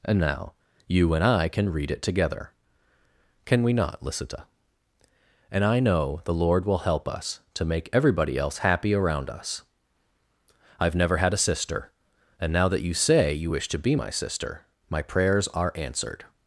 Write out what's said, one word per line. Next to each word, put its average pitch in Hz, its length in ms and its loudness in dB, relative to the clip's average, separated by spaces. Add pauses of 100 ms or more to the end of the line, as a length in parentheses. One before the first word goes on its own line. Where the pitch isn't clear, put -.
And 104 160 2
now 71 340 -2 (340)
you 87 260 4
and 80 100 2
I 98 240 2
can 101 240 0
read 73 200 -4
it - 100 -4
together; 87 500 -2 (960)
can 120 180 2
we 120 100 2
not, 113 280 -2
Lisita? - 440 -8 (1040)
And 98 120 0
I 113 160 2
know 82 440 2
the 87 100 -2
Lord 85 320 2
will 95 140 0
help 80 280 -2
us - 340 -8 (120)
to - 120 -4
make 80 260 -2
everybody 82 460 2
else 71 220 -4
happy 101 340 2
around 80 360 0
us. - 340 -10 (1160)
I've 85 160 0
never 87 220 2
had 90 160 2
a - 40 -2
sister, - 540 -4 (480)
and 82 120 -4
now 90 160 4
that 92 140 0
you 87 120 -4
say 90 400 2
you 80 180 -4
wish 80 180 -4
to - 100 -6
be 127 180 0
my 58 160 -2
sister, - 560 -8 (240)
my 76 120 -2
prayers 95 460 2
are 87 280 -2
answered!" - 500 -8 (200)